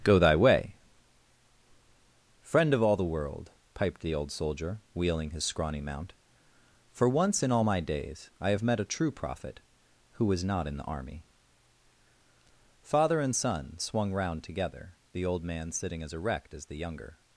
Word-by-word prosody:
"Go 100 -1 +8
thy 85 -4 +8
way, - - +6 1.6
Friend 155 -1 +4
of 130 - +4
all 105 -2 +6
the 95 -4 -1
World," 75 -3 -6 0.2
piped - - -2
the 80 -1 -2
old 75 -1 -4
soldier, 80 +9 -5
wheeling 85 -3 -1
his 75 -1 -3
scrawny 75 -3 -2
mount. 70 +5 -9 0.8
"For 120 - +3
once 175 +8 +3
in 135 - +2
all 115 -2 +4
my 100 -5 +2
days 75 -2 -6
I 95 +2 +1
have 105 +2 0
met 120 -2 +2
a 105 - -1
true 160 -3 0
prophet, - - -9 0.5
who 115 - 0
was 95 -3 +1
not 95 -5 -1
in 70 0 -6
the - - -11
Army." 75 +1 -9 1.6
Father 155 +2 +3
and 130 -4 0
son 85 - -1
swung 100 0 -1
round 90 -5 -3
together: 90 - -7 0.2
the 90 +1 -3
old 90 -2 -2
man 85 -1 -6
sitting 85 -3 -4
as 75 - -10
erect 80 - -4
as - - -12
the 75 - -12
younger. 85 -2 -10
90 Hz, 170 wpm, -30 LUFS, 80-110 Hz, 1.6 s, Go